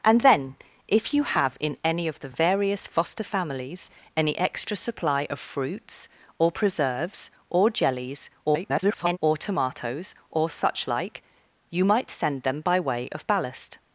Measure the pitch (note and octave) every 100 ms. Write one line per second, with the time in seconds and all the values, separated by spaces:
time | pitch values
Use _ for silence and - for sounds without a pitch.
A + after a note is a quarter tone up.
0 | A3 A#3 C4+ F3+ C3+ - - _ - A3
1 | - D4 C#4+ F3+ C3+ - D3+ C#3 D#3+ E3
2 | E3 - C#3 - E3 G3 G3+ G3 - -
3 | D#3+ - - F#3+ E3 C3+ B2+ F3 - -
4 | - - D#3 - F3+ - - G#3 - -
5 | D#3+ C#3 D3 C#3+ - - C3+ G3+ - -
6 | - _ - _ E3+ - G3+ - C3+ B2
7 | F3 - - _ _ F3 G#3+ G#3+ D3 B2+
8 | B2+ C#3+ - _ - D3+ G3+ C#3 F#3+ -
9 | E3+ F3+ D#3 D3+ - F3 B2+ - A#2 C#3
10 | F#3 - _ D#3+ D#3+ - - - - A#2+
11 | F#3+ - _ _ _ _ _ E3+ F#3+ A3
12 | - - D#3 C#3 C3 C#3+ E3 F3+ D3 A#2+
13 | B2 - - G3+ B2+ - - - _